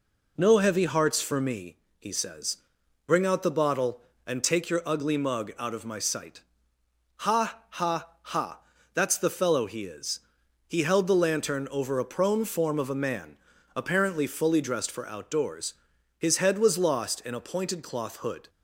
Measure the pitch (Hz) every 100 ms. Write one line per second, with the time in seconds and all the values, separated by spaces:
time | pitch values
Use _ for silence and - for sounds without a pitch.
0 | _ _ _ - 190 220 196 180 165 156
1 | 156 - - 143 135 110 87 - _ _
2 | 101 90 95 78 - - _ _ _ _
3 | - 175 190 185 185 151 147 131 127 -
4 | _ _ - 127 - 170 165 170 165 156
5 | 143 147 139 120 104 - 120 110 113 107
6 | - 107 82 - _ _ _ _ _ _
7 | _ - 196 226 220 - _ - 175 165
8 | - _ - 165 104 - _ _ _ -
9 | 190 - 170 - 180 147 104 110 95 76
10 | 71 - _ _ _ _ _ 170 151 196
11 | 185 185 165 156 151 139 135 139 131 135
12 | 123 - 190 220 214 - 160 151 131 135
13 | 139 113 78 76 _ _ _ 131 127 185
14 | 196 165 135 - 160 165 127 117 - -
15 | 107 107 - 156 117 80 - - _ _
16 | _ _ 165 - 185 196 220 165 175 127
17 | 107 - 123 120 - 180 185 180 - 123
18 | 110 - 120 80 - _